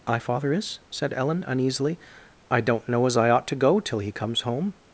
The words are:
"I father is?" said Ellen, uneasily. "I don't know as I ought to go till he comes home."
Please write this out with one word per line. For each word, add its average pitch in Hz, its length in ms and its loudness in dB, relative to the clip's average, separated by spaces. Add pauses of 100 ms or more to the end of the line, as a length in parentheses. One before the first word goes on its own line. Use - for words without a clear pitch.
"I 117 100 0
father 127 380 -2
is?" - 260 -6 (100)
said - 220 -4
Ellen, 156 340 -2
uneasily. 131 540 -2 (500)
"I 120 120 2
don't 113 260 0
know 120 180 2
as 120 120 2
I 117 120 6
ought 123 180 4
to 143 80 -4
go 143 260 4
till 110 180 -4
he 101 140 -6
comes 110 280 -4
home." 143 340 -4 (180)